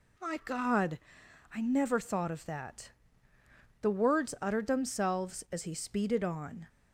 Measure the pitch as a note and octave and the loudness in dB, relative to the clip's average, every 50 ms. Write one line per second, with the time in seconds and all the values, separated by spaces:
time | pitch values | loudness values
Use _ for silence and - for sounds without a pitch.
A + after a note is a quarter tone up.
0 | _ _ _ _ F#4 E4 D#4 D#4 - - C4 B3 B3 B3 B3 G#3 F#3+ E3 D#3 - | _ _ _ _ -6 -6 -6 -6 -4 -4 -4 0 2 4 4 4 4 2 0 -6
1 | _ - - - - - - - - - - G#3+ A3+ A#3 B3+ C#4 C#4+ A#3 B3 A3+ | _ -20 -20 -20 -20 -20 -20 -20 -20 -10 -6 -2 0 2 4 4 4 4 2 0
2 | - - G#3 F#3 F3 E3 E3 D#3 - - D#3 C#3+ C3 - - - - - - _ | 0 0 -2 0 0 -2 -4 -6 -8 -8 -8 -8 -8 -10 -12 -16 -18 -18 -20 _
3 | _ _ _ _ _ _ _ _ _ - - - - - _ _ - G#3 G3+ F#3+ | _ _ _ _ _ _ _ _ _ -20 -20 -20 -20 -20 _ _ 0 2 2 6
4 | A3 B3+ D4 D#4+ C#4 - - - G3 G3 G#3 A3+ G#3+ G#3 C4 C4 C4 B3 - - | 6 6 6 4 2 -2 -6 -4 -2 0 0 0 0 0 0 0 0 -2 0 0
5 | G3 F#3 F#3 F#3 F#3 F#3 - - - _ - E3+ - F3 D#3+ - - - - G3+ | 2 2 2 0 -2 -4 -6 -12 -10 _ -8 -6 -6 -6 -8 -8 -10 -4 -2 -2
6 | G#3 G3+ A#3+ A3 G3 F3+ E3 D#3 D3+ - - E3+ E3 - _ _ _ _ | 0 2 2 2 2 -2 -2 -4 -8 -10 -12 -14 -16 -16 _ _ _ _